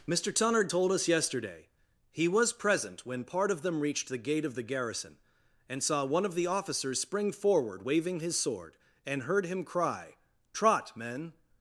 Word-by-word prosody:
Mister 170 +5 +1
Tunnard 220 -2 +4
told 185 +2 +2
us 180 - +1
yesterday 125 - 0 0.4
he 165 +2 +1
was 235 +5 +4
present 185 - 0
when 125 0 -6
part 195 +3 0
of 195 - -2
them 170 -5 -1
reached 145 0 -1
the 130 -1 -5
gate 150 +5 -1
of 140 -7 -4
the 125 - -5
Garrison, 125 -3 -5 0.5
and 130 +1 -6
saw 145 -3 +2
one 165 +8 +1
of 190 -5 -3
the 175 0 +1
officers 145 -9 -1
spring 200 +6 -1
forward, 125 - +1
waving 165 +5 0
his 170 0 0
sword, - - -3 0.3
and 140 -1 -3
heard 185 +6 +1
him 185 -1 -4
cry, 175 0 -3 0.4
"Trot, 215 - +3
men! 120 +8 -8
165 Hz, 180 wpm, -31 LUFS, 130-185 Hz, 0.5 s, Tunnard